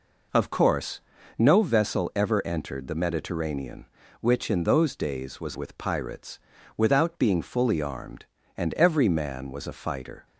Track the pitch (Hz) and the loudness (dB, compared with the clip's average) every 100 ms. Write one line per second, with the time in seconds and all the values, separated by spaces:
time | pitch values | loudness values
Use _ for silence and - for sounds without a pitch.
0 | _ _ _ 120 107 - 143 73 - - | _ _ _ 0 0 2 4 2 -4 -12
1 | _ _ - - 120 190 175 110 104 107 | _ _ -16 2 6 6 4 2 2 -2
2 | 87 101 101 107 - 85 - 69 65 78 | -2 -2 0 0 0 -4 -4 -8 -6 -2
3 | 87 82 - 82 78 71 65 53 58 _ | -2 -2 -4 -4 -2 -4 -6 -12 -18 _
4 | - _ 113 123 - 92 87 139 165 - | -20 _ 0 0 0 0 2 2 2 -2
5 | 76 67 65 - 80 69 71 - 98 82 | -4 -4 -8 -8 -8 -6 -10 -6 -4 -2
6 | 60 57 - - _ - - - 110 135 | -4 -10 -16 -20 _ -20 -16 -2 2 4
7 | 165 _ 117 90 - 123 127 82 73 64 | 2 _ 2 2 0 0 0 0 -2 -6
8 | 53 60 - _ _ - 85 - 175 156 | -10 -14 -18 _ _ -4 -2 2 2 4
9 | 110 80 73 65 67 69 - - - 69 | 2 2 -2 -6 -8 -8 -10 -6 -6 -6
10 | 62 53 _ | -8 -14 _